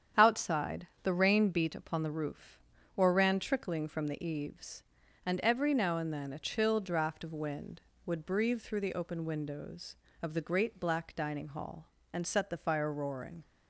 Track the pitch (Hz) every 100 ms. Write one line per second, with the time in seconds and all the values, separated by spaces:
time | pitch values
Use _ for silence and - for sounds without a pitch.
0 | _ - 220 220 - 156 156 160 175 _
1 | 190 175 190 208 208 170 160 - - 160
2 | 156 156 151 - - - _ - - -
3 | 185 180 190 190 - 262 - 160 156 -
4 | 147 - 170 156 147 - - - _ _
5 | _ _ 180 180 220 240 294 277 185 165
6 | 165 147 143 139 - - 220 220 190 170
7 | 156 - 160 156 151 143 - 165 _ _
8 | - 165 156 190 233 240 - 214 196 -
9 | 170 165 160 156 147 147 147 170 - -
10 | _ - 160 160 151 180 190 - 170 165
11 | - - 151 147 151 139 - 165 160 _
12 | _ 175 170 208 196 165 - 156 151 147
13 | 143 135 - 165 - _